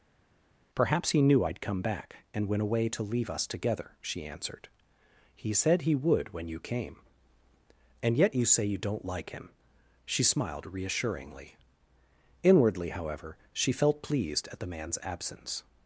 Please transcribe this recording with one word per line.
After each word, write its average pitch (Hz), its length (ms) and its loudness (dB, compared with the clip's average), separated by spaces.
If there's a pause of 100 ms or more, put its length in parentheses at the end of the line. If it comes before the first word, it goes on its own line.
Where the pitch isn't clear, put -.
(760)
"Perhaps 135 360 2
he 151 100 4
knew 139 240 6
I'd 80 180 -2
come 98 220 -2
back, - 340 -6 (160)
and 104 160 -2
went 104 140 0
away 113 280 0
to 113 120 -6
leave 113 280 -2
us 73 180 -4
together," - 520 -4
she - 260 -8
answered. - 420 -12 (680)
"He - 180 -6
said 160 300 2
he 151 140 2
would 135 360 2
when 85 160 -6
you 80 120 -8
came." 113 420 -6 (1000)
"And 117 140 2
yet 175 180 4
you 123 100 2
say 107 200 4
you 101 140 -2
don't 104 260 -4
like 92 260 -6
him!" - 200 -12 (540)
She - 180 -2
smiled 85 440 0
reassuringly. 82 880 -6 (880)
Inwardly, 110 480 6
however, 80 460 -8 (160)
she - 200 0
felt 147 300 2
pleased 92 460 -4
at - 120 -14
the 90 60 -4
man's 82 360 -8
absence. - 600 -10 (240)